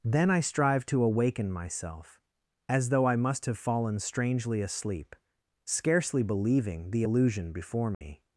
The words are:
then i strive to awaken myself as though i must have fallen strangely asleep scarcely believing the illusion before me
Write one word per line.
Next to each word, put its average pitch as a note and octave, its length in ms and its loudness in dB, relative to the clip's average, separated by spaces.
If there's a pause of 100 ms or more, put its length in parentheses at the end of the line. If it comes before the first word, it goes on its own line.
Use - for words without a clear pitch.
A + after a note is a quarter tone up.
then D3+ 280 2
i F3+ 80 4
strive C#3 480 2
to B2+ 160 2
awaken A2+ 480 2
myself E2+ 680 -8 (480)
as B2+ 220 0
though C3 160 4
i B2 100 4
must B2+ 300 -2
have A#2 140 -2
fallen A#2 400 -2
strangely A#2+ 600 -2
asleep G2 560 -6 (480)
scarcely D#3+ 600 0
believing G2+ 640 0
the A2+ 140 0
illusion A2 520 2
before A2+ 380 -4
me D#2+ 320 -10 (140)